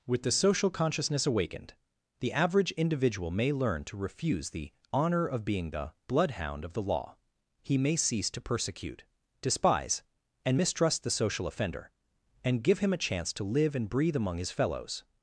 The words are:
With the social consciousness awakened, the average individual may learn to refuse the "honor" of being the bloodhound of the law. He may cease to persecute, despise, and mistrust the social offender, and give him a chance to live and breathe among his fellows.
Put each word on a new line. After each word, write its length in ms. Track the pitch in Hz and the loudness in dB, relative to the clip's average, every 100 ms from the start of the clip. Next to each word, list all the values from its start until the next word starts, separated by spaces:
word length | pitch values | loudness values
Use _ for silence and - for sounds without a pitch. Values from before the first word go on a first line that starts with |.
| - | 0
With 160 | 123 | 0
the 80 | 160 | 2
social 400 | - 196 196 196 | 4 4 4 0
consciousness 560 | - 160 - - 147 151 | 2 0 0 -2 0 2
awakened, 480 | 110 85 - - - _ _ _ _ | 2 2 -4 -12 -20 _ _ _ _
the 120 | 123 | -2
average 380 | 139 175 196 185 | 2 4 4 2
individual 580 | - 160 147 127 101 85 | 0 0 4 2 2 -2
may 240 | 92 127 | 0 0
learn 300 | 143 127 80 | 2 0 0
to 140 | - 101 | -4 -6
refuse 520 | 98 - 165 95 67 | -6 -2 -2 0 -2
the 220 | 85 71 _ _ | -8 -8 _ _
"honor" 360 | 131 165 175 170 | 0 0 0 0
of 180 | 123 | -2
being 240 | 107 101 82 | -2 -2 -2
the 240 | 76 71 _ - | -4 -8 _ -2
bloodhound 580 | 127 175 92 76 73 | 0 0 -2 -6 -6
of 80 | 80 | -6
the 80 | 113 | -6
law. 360 | 98 80 - - _ _ _ _ | -2 -2 -4 -16 _ _ _ _
He 160 | - 139 | -2 0
may 180 | 135 | 2
cease 360 | 165 - 113 - | 0 0 0 -4
to 100 | - | -6
persecute, 600 | - 117 - - - - - _ _ _ | -4 -4 -4 -8 -12 -12 -20 _ _ _
despise, 600 | 135 - 185 92 67 - _ _ _ _ | -4 2 4 4 0 -6 _ _ _ _
and 160 | 131 131 | 0 2
mistrust 460 | 180 - 160 - | 2 2 2 2
the 80 | 120 | -4
social 360 | - 110 - 87 | 0 0 0 -6
offender, 440 | - 101 - - _ _ _ _ _ | -2 -2 -4 -12 _ _ _ _ _
and 180 | 127 123 | 0 2
give 160 | 123 190 | 2 2
him 140 | 196 | 2
a 100 | 180 | 0
chance 300 | - 92 82 | -2 -2 -4
to 100 | - | -4
live 320 | 98 131 156 | -2 2 2
and 140 | 135 107 | 0 -2
breathe 260 | 123 165 | 0 2
among 220 | 143 98 85 | 2 0 -2
his 140 | 90 | -4
fellows. 520 | - 113 65 - - _ _ | -2 -2 -2 -6 -12 _ _